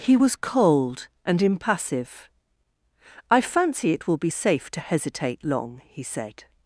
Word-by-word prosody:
He 260 0 +6
was 260 -1 +4
cold 145 - +2 0.2
and 180 +1 +2
impassive. 190 - -1 1.0
"I 235 +2 +7
fancy 325 - +1
it - - -3
will 170 -2 +2
be 170 +3 -2
safe 160 -3 0
to - - -7
hesitate 150 -6 -4
long," 130 -4 -4
he 135 - -13
said. 110 -3 -9
165 Hz, 145 wpm, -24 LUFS, -, 1.0 s, I